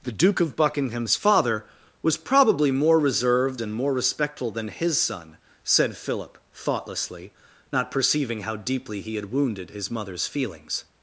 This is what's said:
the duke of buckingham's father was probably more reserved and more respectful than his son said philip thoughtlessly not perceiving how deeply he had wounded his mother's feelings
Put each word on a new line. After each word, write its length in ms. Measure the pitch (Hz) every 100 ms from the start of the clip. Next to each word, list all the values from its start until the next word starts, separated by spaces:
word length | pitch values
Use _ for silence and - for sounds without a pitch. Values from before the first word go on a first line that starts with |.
the 80 | -
duke 280 | 104 185 190
of 160 | 165
buckingham's 600 | 127 151 - 135 120 113
father 500 | - 208 202 123 107 - - _ _
was 160 | 165 -
probably 540 | - 269 226 151 147
more 280 | 135 156 165
reserved 600 | 147 120 123 123 131 131
and 140 | 107
more 200 | 107 139
respectful 560 | 131 127 - 147 - 120
than 200 | 107 110
his 280 | - 165 156
son 400 | - 92 80 80 _ _
said 340 | - - 127 104
philip 400 | - 113 85 - _
thoughtlessly 800 | - - 120 - 92 - 87 92 _ - _ _
not 180 | 135 123
perceiving 500 | 139 123 151 123 110
how 140 | 101
deeply 460 | 107 101 131 - 104
he 140 | 95
had 160 | 107 101
wounded 400 | 127 139 95 90
his 200 | 104 98
mother's 340 | 117 98 87
feelings 600 | - 147 120 80 76 - - _